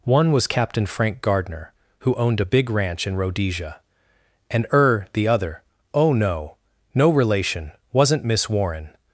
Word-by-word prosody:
One 145 +6 +4
was 135 -5 +3
Captain 115 -2 -1
Frank 110 +4 -3
Gardner, 95 -6 -3 0.3
who 130 -1 0
owned 120 -3 0
a - - +2
big 125 +6 +1
ranch 95 -5 -2
in 95 -1 -4
Rhodesia, 95 -1 -4 0.7
and 115 -1 0
er 125 -9 +4
the 110 0 0
other 95 -9 -1 0.3
oh 150 0 +4
no! 90 -10 -2 0.4
no 145 +5 +5
relation 100 - 0 0.2
wasn't 140 +2 +3
Miss 115 -4 +1
Warren.... 85 -8 -3
110 Hz, 150 wpm, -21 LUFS, 95-125 Hz, 0.7 s, no